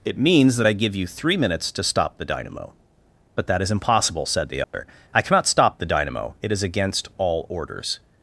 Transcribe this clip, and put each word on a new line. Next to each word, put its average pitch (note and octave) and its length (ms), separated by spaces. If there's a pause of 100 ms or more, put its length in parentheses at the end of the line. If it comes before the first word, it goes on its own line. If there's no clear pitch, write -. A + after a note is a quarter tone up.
"It - 140
means C3 400
that A2+ 100
I A2 60
give G#2 240
you F#2 120
three E3 280
minutes F#2+ 380
to G2 100
stop - 360
the D2+ 60
dynamo." G#1+ 460 (640)
"But - 120
that F#2 140
is F#2+ 80
impossible," G2+ 560
said D#2 220
the C2+ 140
other. - 260 (260)
"I A#2 80
cannot F#3+ 240
stop - 340
the F2+ 60
dynamo; C#2+ 560
it G#2 120
is G2 100
against G2 540
all E2+ 320
orders." - 500 (240)